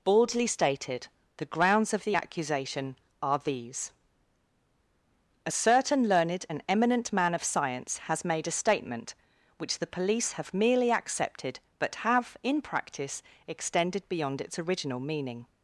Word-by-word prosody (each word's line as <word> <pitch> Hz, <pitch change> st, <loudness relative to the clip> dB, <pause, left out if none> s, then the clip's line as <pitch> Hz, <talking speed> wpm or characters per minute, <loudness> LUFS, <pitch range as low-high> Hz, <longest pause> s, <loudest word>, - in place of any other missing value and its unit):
Baldly 235 Hz, +4 st, +5 dB
stated, 135 Hz, -, 0 dB, 0.3 s
the 155 Hz, -, -6 dB
grounds 195 Hz, +9 st, +4 dB
of 210 Hz, -2 st, -1 dB
the 210 Hz, -, +2 dB
accusation 140 Hz, -4 st, -3 dB, 0.2 s
are 140 Hz, +1 st, +2 dB
these: 135 Hz, -3 st, -5 dB, 1.5 s
A -, -, -3 dB
certain 255 Hz, +2 st, +5 dB
learned 175 Hz, -2 st, +3 dB
and 150 Hz, -3 st, -7 dB
eminent 235 Hz, +4 st, +3 dB
man 175 Hz, -3 st, +3 dB
of 170 Hz, -, -2 dB
science 125 Hz, 0 st, -1 dB
has 160 Hz, +2 st, -3 dB
made 165 Hz, -1 st, -1 dB
a -, -, -3 dB
statement, 155 Hz, -, 0 dB, 0.4 s
which -, -, -3 dB
the -, -, -3 dB
police 210 Hz, +6 st, 0 dB
have 160 Hz, +3 st, -9 dB
merely 240 Hz, +5 st, +4 dB
accepted 230 Hz, -, -2 dB, 0.2 s
but -, -, -1 dB
have, 240 Hz, +2 st, +2 dB
in 280 Hz, +6 st, +1 dB
practice, 140 Hz, -, -5 dB, 0.2 s
extended 180 Hz, +3 st, -1 dB
beyond 145 Hz, -6 st, -3 dB
its -, -, -8 dB
original 165 Hz, -8 st, -2 dB
meaning. 130 Hz, -4 st, -6 dB
175 Hz, 140 wpm, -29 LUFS, 145-220 Hz, 1.5 s, Baldly